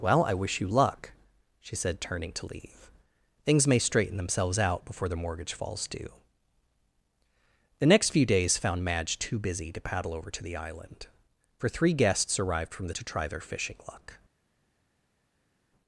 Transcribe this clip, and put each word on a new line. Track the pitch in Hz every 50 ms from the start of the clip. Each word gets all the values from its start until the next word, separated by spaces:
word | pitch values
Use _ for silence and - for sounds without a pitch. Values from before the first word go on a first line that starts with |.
"Well, | - 92 120 160 -
I | 92 95
wish | 90 98 95 - -
you | 104
luck," | 92 104 131 139 101 - - - - - _ _ _ _ _ _ _ _ _
she | _ - -
said | - - 92 92 -
turning | - - 90 87 85 85 82
to | - -
leave. | 87 87 87 - - - - - - - _ _ _ _ _ _ _ _ _ _
"Things | - 151 151 139
may | 143 127
straighten | 117 - - - 117 101 90 95
themselves | 95 90 92 - - 92 90 90
out | 107 104 90 92 - -
before | - - - 98
the | 87 87
mortgage | 82 85 85 82 82 85 - -
falls | - - - - - -
due." | - - - - - - - _ _ _ _ _ _ _ _ _ _ _ _ _ _ _ _ _ _ _ _ _ _ _ _ _ _ _ _ _ _ _
The | _ 135
next | 151 196 220 - -
few | - 165 131
days | 110 104 92 90 87 -
found | - - 104 90 90 90
Madge | 87 85 82 82 - - -
too | - - 127
busy | 107 101 95 85 82 80 82
to | - -
paddle | - - - 92 90 90 82
over | 80 78 -
to | - - 90
the | 90 85
island | 78 78 80 80 85 90 - - _ - - _ _ _ _ _ _ _ _ _ _
for | - 113
three | - - 165 180 170
guests | 135 120 98 92 - - - - -
arrived | 98 92 85 80 82 - -
from | - 95
the | 85 82
to | - -
try | - - - 78
their | 78 - 80
fishing | - - - - - - - - -
luck. | - - - _ - - - _ _ _ _ _ _ _ _ _ _ _ _ _ _ _ _ _ _ _ _ _ _ _ _ _ _ _ _ _ _ _ _ _